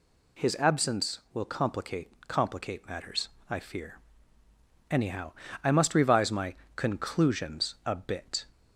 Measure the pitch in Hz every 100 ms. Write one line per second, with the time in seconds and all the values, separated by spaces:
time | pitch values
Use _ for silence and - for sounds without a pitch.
0 | _ _ _ - 135 - 147 151 - 110
1 | - - _ 117 101 - 127 - - 90
2 | 82 - - - 113 92 - 92 - 85
3 | - - - - - 98 - 98 78 -
4 | - - _ - _ _ _ _ _ 143
5 | 101 92 82 - - - 139 147 160 160
6 | 131 113 104 101 92 - - - 123 101
7 | - - 156 110 80 78 - - - 95
8 | - 92 - - - _ _